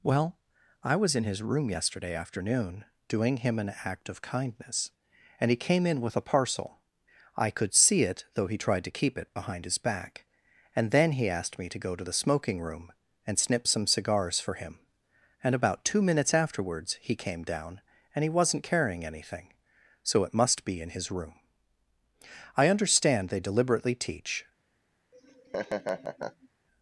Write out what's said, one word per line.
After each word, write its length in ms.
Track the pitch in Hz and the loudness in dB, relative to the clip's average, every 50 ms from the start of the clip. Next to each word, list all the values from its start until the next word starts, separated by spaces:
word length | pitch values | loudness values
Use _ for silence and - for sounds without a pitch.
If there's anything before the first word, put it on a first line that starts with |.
| - | 2
"Well, 360 | 147 131 143 156 170 - _ _ _ _ _ _ _ _ _ - | 2 2 2 2 0 -4 _ _ _ _ _ _ _ _ _ -2
I 120 | 120 143 | 0 2
was 200 | 190 214 175 135 | 2 2 2 2
in 100 | 120 110 | 2 0
his 180 | 104 95 98 110 | 0 -2 -2 -2
room 260 | 110 113 147 147 110 | -2 0 0 0 -2
yesterday 460 | 90 82 - - - 95 95 90 85 | -2 -2 -2 -4 -4 -4 -6 -4 -4
afternoon, 720 | 82 87 - - 98 92 104 127 131 107 87 90 101 - _ _ _ _ | -6 -6 -6 -8 -4 -2 0 0 0 0 -4 -6 -10 -14 _ _ _ _
doing 300 | _ - 107 113 123 139 | _ 0 2 2 2 0
him 220 | 123 117 127 113 110 | 0 0 0 0 0
an 140 | 104 101 - | -4 -4 -8
act 360 | - - 95 92 - _ - | -6 -6 -6 -6 -6 _ -12
of 120 | 92 - | -12 -12
kindness, 720 | - - - 127 135 127 107 - - - - - - - _ _ _ _ _ _ _ - _ _ | -10 -6 -4 -4 -4 -4 -8 -10 -14 -6 -6 -6 -6 -6 _ _ _ _ _ _ _ -20 _ _
and 120 | 120 117 | 2 2
he 60 | 120 | 2
came 280 | 120 - - 175 180 180 | 2 4 2 4 4 4
in 140 | 175 160 135 | 2 2 2
with 160 | 117 113 - | 0 0 -2
a 60 | 123 | -2
parcel. 560 | - - - 139 131 - - - - - - _ _ _ _ _ _ _ _ _ - - _ | -2 2 2 2 2 2 -4 -6 -6 -10 -12 _ _ _ _ _ _ _ _ _ -20 -10 _
I 160 | - 113 107 | 0 0 0
could 220 | - - 113 98 - | 2 0 -2 2 4
see 300 | - - - 208 180 120 | 4 6 6 6 4 4
it, 220 | 90 92 - - _ _ | 2 0 -6 -10 _ _
though 140 | - 98 | -2 -2
he 100 | 90 107 | 0 -2
tried 280 | 98 - - 101 92 87 | -2 0 2 0 0 0
to 60 | 87 | -6
keep 260 | - - 143 135 - | -4 -2 -2 -2 -2
it 160 | - 85 _ _ | -4 -12 _ _
behind 320 | 101 90 - 95 87 87 | -10 -8 -8 -8 -8 -6
his 120 | 90 - | -6 -6
back. 480 | - - 120 104 92 92 - _ - _ _ _ _ _ _ _ _ _ _ _ | -2 -2 -2 -2 -2 -8 -12 _ -20 _ _ _ _ _ _ _ _ _ _ _
And 160 | 127 113 107 | -2 0 4
then 220 | 127 143 165 165 147 | 4 4 4 4 2
he 160 | 131 120 98 | 0 0 0
asked 300 | 87 85 85 - - - | 0 -2 -4 -6 -8 -8
me 80 | 92 87 | -10 -8
to 100 | - 98 | -8 -6
go 160 | - 95 90 | -6 -6 -6
to 80 | 87 92 | -6 -6
the 100 | 90 87 | -4 -4
smoking 480 | - - 139 143 143 - - 98 87 | -2 2 2 2 2 0 -2 -4 -4
room 320 | 82 82 78 78 87 - _ _ _ _ _ _ _ | -4 -6 -8 -10 -14 -18 _ _ _ _ _ _ _
and 100 | - 101 | -2 0
snip 300 | - - - 123 120 - | 0 2 2 0 0 2
some 220 | - - 113 104 - | 0 0 0 2 0
cigars 520 | - 113 98 - 107 101 92 87 - - | 0 0 2 0 0 0 0 0 -4 -4
for 140 | - - 95 | -4 -4 -6
him; 240 | - - 80 - - _ _ _ _ _ _ _ _ _ _ _ _ | -6 -10 -14 -14 -18 _ _ _ _ _ _ _ _ _ _ _ _
and 140 | - 127 127 | -2 0 2
about 280 | 127 117 104 92 - _ | 4 2 2 2 0 _
two 180 | - - 208 | 0 2 2
minutes 300 | 202 185 165 151 139 - | 4 4 4 4 4 4
afterwards 680 | - 160 160 151 - - 95 92 82 80 85 - - - | 2 2 2 0 -2 -6 -4 -4 -6 -6 -6 -8 -8 -8
he 140 | - - 120 | -4 -4 -4
came 280 | - - - 87 85 82 | -2 -4 -8 -8 -6 -6
down 380 | - 85 78 78 82 90 95 _ _ _ _ _ _ _ | -6 -6 -6 -6 -10 -14 -16 _ _ _ _ _ _ _
and 100 | 147 151 | -2 -2
he 60 | 156 | 2
wasn't 320 | 160 175 175 170 - 143 | 2 2 2 2 2 -2
carrying 420 | - - 180 170 147 110 87 87 82 | -2 0 0 2 2 0 -2 -4 -8
anything. 500 | 80 80 78 - - - 85 - _ _ _ _ _ _ _ _ _ _ _ _ | -8 -10 -12 -12 -12 -14 -14 -14 _ _ _ _ _ _ _ _ _ _ _ _
So 200 | - - 110 95 | 2 2 2 2
it 80 | - | 2
must 320 | - 110 120 123 - - _ | 4 4 4 4 2 -2 _
be 160 | 107 92 85 | -6 -6 -4
in 100 | 80 87 | -6 -8
his 200 | - 92 90 - | -8 -8 -8 -6
room." 300 | 98 90 82 78 - _ _ _ _ _ _ _ _ _ _ _ _ _ _ _ _ _ - - - - - - - | -6 -6 -6 -8 -14 _ _ _ _ _ _ _ _ _ _ _ _ _ _ _ _ _ -20 -20 -20 -20 -20 -4 2
I 120 | - 139 170 | 4 6 6
understand 640 | 202 208 214 170 - - - 156 131 104 92 90 | 6 4 2 2 2 4 4 4 4 4 2 0
they 100 | 101 95 | -2 -2
deliberately 560 | 92 101 98 117 127 123 117 110 - 120 120 | -2 2 2 2 4 4 2 2 2 -2 -2
teach 500 | - - - 80 - _ - - - - _ _ _ _ _ _ _ _ _ _ _ _ _ _ - _ - _ - _ _ - 98 101 - 110 101 - 101 95 - - - - - - - - _ - _ _ _ _ _ _ _ | -2 -4 -8 -8 -8 _ -6 -8 -8 -8 _ _ _ _ _ _ _ _ _ _ _ _ _ _ -20 _ -20 _ -20 _ _ -8 -8 -4 -4 -4 -4 -2 -4 -6 -6 -6 -12 -10 -8 -10 -12 -12 _ -20 _ _ _ _ _ _ _